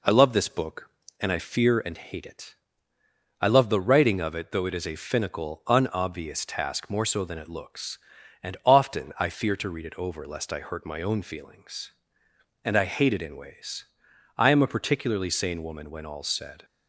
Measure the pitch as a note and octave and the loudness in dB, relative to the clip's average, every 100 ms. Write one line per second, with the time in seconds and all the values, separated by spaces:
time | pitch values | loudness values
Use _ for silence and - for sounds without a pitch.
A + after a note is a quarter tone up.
0 | - A2 C3+ A2 - - D#2+ - - _ | 6 8 8 6 0 -4 -6 -8 -20 _
1 | - _ G2+ F2 - - A#2+ A2+ E2+ E2 | -20 _ -2 -2 -2 2 4 4 -2 -12
2 | - F2+ - - - _ _ _ _ _ | -10 -10 -12 -16 -20 _ _ _ _ _
3 | _ _ _ _ G2+ B2+ A2+ G#2 F#2 C#3 | _ _ _ _ 4 6 4 0 4 4
4 | C3+ F#2+ D#2+ E2 E2 G2 F#2 F2 E2+ D#2 | 4 2 -2 -6 -4 -4 -2 -4 -6 -8
5 | - B2 G2 - D#2 D#2 - B2+ C3 F#2 | -2 0 0 -4 -8 -8 2 2 4 0
6 | F#2 F2 D#2 D2 - - C#2+ C#2+ - G2+ | -2 -4 -8 -8 -6 -6 -4 -6 -4 -2
7 | A2 G#2 F2 E2 D#2+ E2 - - - - | 0 -2 -4 -8 -8 -12 -12 -14 -14 -14
8 | _ - - _ F2+ - - C3+ C3 E2 | _ -20 -20 _ -12 0 6 8 6 -6
9 | B1+ - F2 - G#2+ G2 G2+ E2 D#2+ - | -8 -4 -4 0 -2 0 -4 -6 -10 -6
10 | F#2 D#2 C#2+ D2+ - D2+ - E2+ D#2+ D#2 | -6 -6 -10 -10 -6 -8 -6 -8 -6 -4
11 | F#2 A2 F2+ D2+ C2+ - - - - _ | -2 -2 -4 -12 -14 -20 -16 -14 -14 _
12 | _ _ _ _ _ _ A2+ G#2 F#2 - | _ _ _ _ _ _ -2 0 0 2
13 | C#3 G2 D#2+ C#2+ C#2 - - - - _ | 2 2 -6 -12 -16 -14 -14 -14 -16 _
14 | _ _ _ - A#2+ D3 C#3 A2+ - C#3+ | _ _ _ 2 4 6 4 0 -2 -2
15 | B2+ G#2 F#2 - F#2 E2+ D#2+ D#2 D2+ D#2 | 0 -2 0 -2 -2 -4 -6 -10 -10 -12
16 | D#2 D2 - - D2 C#2 _ _ | -10 -10 -6 -6 -8 -18 _ _